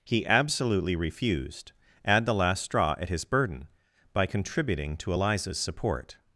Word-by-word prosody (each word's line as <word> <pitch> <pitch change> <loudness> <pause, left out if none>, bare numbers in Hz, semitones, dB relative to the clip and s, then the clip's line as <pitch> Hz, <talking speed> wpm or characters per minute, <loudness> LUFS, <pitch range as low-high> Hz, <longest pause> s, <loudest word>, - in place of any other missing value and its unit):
He 115 -4 0
absolutely 115 -7 +3
refused 80 -2 -3 0.3
add 105 +3 +5
the 120 - +2
last 90 -2 +2
straw - - +1
at 90 - -6
his 85 -4 -3
burden 70 +4 -1 0.5
by 95 - +3
contributing 75 -7 -3
to 90 +1 -4
Eliza's 100 +1 0
support. - - -4
95 Hz, 140 wpm, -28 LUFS, 85-105 Hz, 0.5 s, add